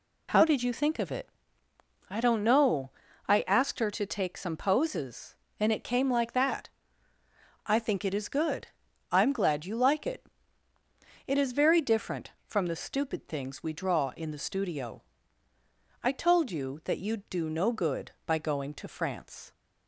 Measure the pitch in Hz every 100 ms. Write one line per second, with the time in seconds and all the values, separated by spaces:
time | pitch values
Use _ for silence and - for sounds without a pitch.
0 | _ _ - - 320 277 247 240 294 320
1 | 185 117 - _ _ _ _ _ _ _
2 | _ 202 240 226 208 277 277 147 131 _
3 | _ - - 202 - 208 277 - 214 -
4 | 202 - 185 - 180 160 - 208 311 175
5 | 135 - - _ _ _ 214 220 - 247
6 | 269 240 233 254 269 - - _ _ _
7 | _ _ _ _ _ _ - 220 226 196
8 | 196 196 202 277 320 139 - _ _ _
9 | _ 180 240 254 175 151 165 226 254 302
10 | - - - _ _ _ _ _ _ _
11 | - - - 277 277 247 302 339 262 220
12 | - 139 - _ _ 208 180 165 - 269
13 | 285 156 - 147 131 - 160 156 190 170
14 | 135 - 156 147 - 190 190 147 120 117
15 | _ _ _ _ _ _ _ _ _ _
16 | 269 277 349 349 262 170 135 147 - -
17 | 202 226 - 180 160 156 202 226 165 120
18 | - _ - 160 156 143 139 151 - -
19 | 156 113 - - - _ _ _